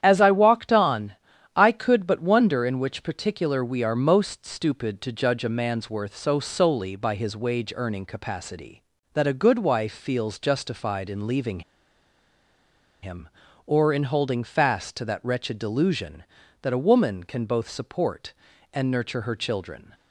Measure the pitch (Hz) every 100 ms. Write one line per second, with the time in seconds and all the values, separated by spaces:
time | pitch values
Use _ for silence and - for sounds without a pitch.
0 | 196 196 202 196 214 233 - 220 175 113
1 | 104 - _ _ _ - 214 226 - 240
2 | 180 180 170 220 220 131 120 131 131 -
3 | - - 214 208 160 139 120 127 113 117
4 | 143 190 196 - - - 165 135 113 98
5 | 131 113 127 120 117 117 120 117 - 107
6 | 104 - 147 143 - - 175 135 95 98
7 | 113 104 110 107 120 120 110 - 120 101
8 | 95 110 - 92 - 87 - - _ _
9 | _ 147 143 131 214 247 180 117 107 -
10 | - 127 110 - 143 135 - 113 110 98
11 | 95 98 107 131 120 90 - _ _ _
12 | _ _ _ _ _ _ _ _ _ _
13 | 95 90 76 _ _ _ - 151 151 143
14 | 139 143 135 120 117 - 139 98 - -
15 | 113 101 120 123 - 110 110 117 185 160
16 | 78 78 - _ _ _ 135 127 160 247
17 | 147 95 87 127 110 120 110 - 123 -
18 | 151 78 - _ _ _ _ 139 131 127
19 | 117 127 107 110 - 104 87 65 - _
20 | _